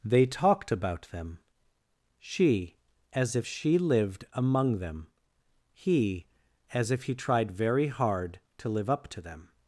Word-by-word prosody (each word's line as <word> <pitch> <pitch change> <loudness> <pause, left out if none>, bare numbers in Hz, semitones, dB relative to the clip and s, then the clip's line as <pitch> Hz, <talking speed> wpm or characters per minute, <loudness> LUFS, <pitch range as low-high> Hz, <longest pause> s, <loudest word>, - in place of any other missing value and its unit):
They 125 +4 +6
talked 180 +9 +2
about 90 -6 -3
them 85 0 -11 0.8
she, 90 -3 +1 0.4
as 130 -2 0
if 120 -1 -1
she 160 +7 +1
lived 110 - +1
among 130 -3 +2
them; 80 -3 -9 0.7
he, 105 - 0 0.5
as 120 0 0
if 130 0 -1
he 130 - -3
tried 115 -5 0
very 115 +9 +1
hard 95 -10 -2 0.2
to 115 - -7
live 110 +3 -2
up 145 0 0
to - - -11
them. 80 0 -16
115 Hz, 145 wpm, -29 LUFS, 90-130 Hz, 0.8 s, They